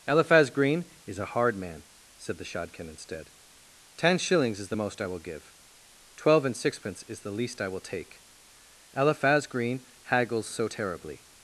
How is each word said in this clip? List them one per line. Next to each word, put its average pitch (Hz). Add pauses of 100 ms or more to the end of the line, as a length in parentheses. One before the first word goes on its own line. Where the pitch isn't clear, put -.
"Eliphaz 156
Green 143 (200)
is 95
a 101
hard 120
man," 85 (340)
said 92
the 76
Shadchan 85
instead. 80 (680)
"Ten 175
shillings 131
is 98
the 110
most 104
I 101
will 90
give!" 82 (640)
"Twelve 156
and 127
sixpence -
is -
the 104
least 117
I 98
will 92
take. - (760)
Eliphaz 143
Green 123 (180)
haggles 117
so 113
terribly." 85 (180)